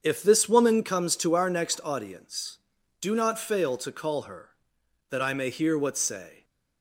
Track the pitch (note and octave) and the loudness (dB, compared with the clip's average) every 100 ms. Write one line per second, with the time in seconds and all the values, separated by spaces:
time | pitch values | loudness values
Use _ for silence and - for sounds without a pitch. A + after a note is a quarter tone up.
0 | D#3 D3 F#3+ G#3+ - A#3 A#3 A3 G#3+ F#3 | 0 2 4 4 6 6 6 4 0 -2
1 | E3+ - E3+ E3+ F#3 F3 E3 - D#3+ C3+ | 0 0 2 2 2 -2 -2 -4 -4 -6
2 | G#2 F2+ - - - - _ _ _ _ | -8 -14 -12 -10 -10 -14 _ _ _ _
3 | F3+ A3+ A3+ G#3+ - G#3 D#3 B2 C#3 - | -2 2 0 -2 -2 0 0 -2 -6 -6
4 | D#3+ D3 A2 F2+ - _ _ _ _ _ | -4 -4 -6 -16 -18 _ _ _ _ _
5 | _ C3 C3 C3+ C3 B2 D#3+ D#3 C#3 C3 | _ -4 -2 -2 -4 -2 0 0 -2 -2
6 | - G2+ E2 - _ _ _ _ | -4 -6 -14 -20 _ _ _ _